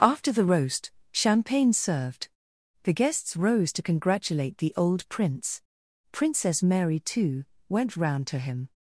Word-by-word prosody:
After 280 +4 +5
the 225 -5 +3
roast, 160 -8 +1 0.2
champagne 235 +3 +4
served. 130 - -1 0.5
The 180 - +2
guests 270 - 0
rose 195 -1 +2
to 180 - -4
congratulate 165 -4 -1
the 155 -1 -2
old 175 0 0
prince. 170 - -3 0.5
Princess 210 - +1
Mary, 180 -3 +2
too, 150 - -2 0.3
went 220 -1 -1
round 145 -5 -1
to 145 -2 -4
him. 130 0 -6
180 Hz, 135 wpm, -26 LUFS, 150-220 Hz, 0.5 s, After